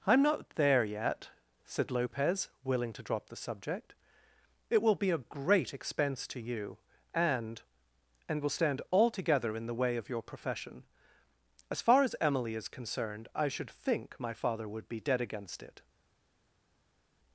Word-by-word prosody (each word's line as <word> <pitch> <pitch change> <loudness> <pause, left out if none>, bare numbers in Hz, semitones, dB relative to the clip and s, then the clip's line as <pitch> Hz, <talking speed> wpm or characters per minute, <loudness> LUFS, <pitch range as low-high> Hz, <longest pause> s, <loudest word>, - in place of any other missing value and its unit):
"I'm 270 - +8
not 300 +1 +1
there 140 -5 +6
yet," 105 0 -3 0.3
said - - -2
Lopez, 140 +9 0
willing 125 -3 0
to - - -11
drop - - -3
the - - -13
subject. - - -6 0.7
"It - - +5
will 220 -1 +6
be 195 -2 +1
a 165 - +2
great 145 - +2
expense 140 -1 -1
to 130 - -6
you, 115 -3 -5 0.3
and 125 -10 +1 0.7
and 150 - -1
will 145 - +1
stand 145 -2 +1
altogether 180 - +4
in 115 0 -5
the 120 -1 -4
way 125 -1 +2
of 115 - -6
your 115 -3 -3
profession. - - -7 0.8
As - - -3
far 250 +4 +9
as 265 - +1
Emily 130 -8 +1
is 110 - -4
concerned, 110 -2 -5
I 150 - +2
should 135 - -4
think - - -3
my 115 -1 -3
father 115 -1 -2
would 110 +1 -8
be 115 - -5
dead 130 +1 +1
against 105 -6 -6
it." - - -16
130 Hz, 160 wpm, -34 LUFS, 115-155 Hz, 0.8 s, far